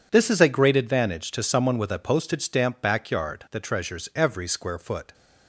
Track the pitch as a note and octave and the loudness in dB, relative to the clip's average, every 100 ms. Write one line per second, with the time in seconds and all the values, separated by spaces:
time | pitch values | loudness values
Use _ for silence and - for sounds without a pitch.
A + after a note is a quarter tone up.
0 | _ A3+ A3 F#3+ D#3+ C3 C#3 C3+ A#2 C3 | _ 2 4 4 4 6 4 4 2 0
1 | A2+ E2 - - G#2+ B2+ B2+ A#2+ G#2 F2+ | 0 -2 -6 -6 0 0 2 0 -2 -4
2 | - D3 - D#3 - C3 B2 A#2+ G#2 A2 | 0 -2 0 -6 -2 0 0 0 0 0
3 | - G#2+ D2+ - - A2 - G#2 E2+ F2 | -2 -4 -4 -8 -10 -10 -4 -4 -4 -10
4 | - - D#3 F#2 F2 - F#2 F2 - F2+ | -8 0 0 0 -6 -6 -6 -8 -6 -8
5 | - _ _ _ | -8 _ _ _